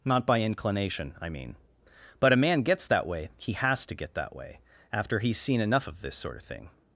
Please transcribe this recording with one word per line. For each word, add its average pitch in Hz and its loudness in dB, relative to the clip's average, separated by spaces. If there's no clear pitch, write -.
"Not 127 2
by 117 4
inclination, 101 -2
I 82 -6
mean. 65 -10
But 131 6
a 127 6
man 151 4
gets 170 0
that 98 2
way 80 -6
he - -4
has 131 0
to - -8
get - -10
that 71 -6
way 67 -14
after 104 0
he's 113 2
seen 123 2
enough 117 2
of 82 -14
this - -6
sort 64 -6
of - -18
thing. - -12